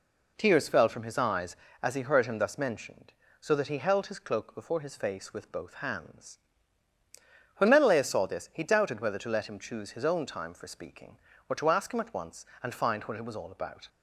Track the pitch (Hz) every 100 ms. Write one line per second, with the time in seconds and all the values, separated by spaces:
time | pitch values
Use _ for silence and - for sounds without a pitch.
0 | _ _ _ - 220 160 - 147 113 120
1 | 113 127 120 92 90 - - - 123 135
2 | 127 147 120 110 101 - 135 104 - -
3 | - _ _ _ - 147 135 143 151 196
4 | - 190 - 113 - - - 165 143 -
5 | 104 95 - 107 - 90 85 - 139 98
6 | 71 - - - _ _ _ _ _ _
7 | _ - _ - _ _ 202 294 269 160
8 | 127 117 95 90 - - 165 214 196 110
9 | 113 98 120 110 101 101 - 117 101 120
10 | 143 175 135 - 82 90 - - 78 -
11 | - - _ - _ 131 151 180 - 240
12 | 214 92 82 - - - 123 - 123 107
13 | - 107 117 107 85 95 80 - - _